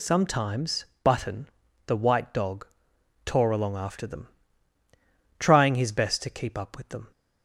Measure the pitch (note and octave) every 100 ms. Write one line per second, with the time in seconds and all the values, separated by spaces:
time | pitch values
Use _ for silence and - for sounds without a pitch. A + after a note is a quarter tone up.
0 | - F#3 F#3 - G#2+ A2 D#3+ - - _
1 | C3+ A#2+ - G2 C#3+ _ _ _ - A2+
2 | A#2 A#2+ - A#2+ F#2+ G2 - _ _ _
3 | _ _ - C3 A2+ G#2+ G#2 G2 G2 -
4 | G#2+ - - _ _ _ _ _ _ _
5 | _ _ _ _ - D3+ C#3 B2+ A#2+ G#2
6 | G#2+ - - - A#2 - G2 - - A2+
7 | A2+ _ _ _